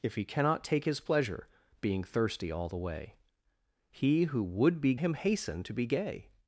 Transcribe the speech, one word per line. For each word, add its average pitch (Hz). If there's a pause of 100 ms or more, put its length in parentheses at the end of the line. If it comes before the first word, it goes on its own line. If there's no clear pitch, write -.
If 113
he 107
cannot 151
take -
his 151
pleasure, 139 (320)
Being 95
thirsty 101
all 85
the 90
way? 85 (760)
He 151
who 135
would 120
be 135
him 165
hasten 95
to -
be 123
gay. 151 (160)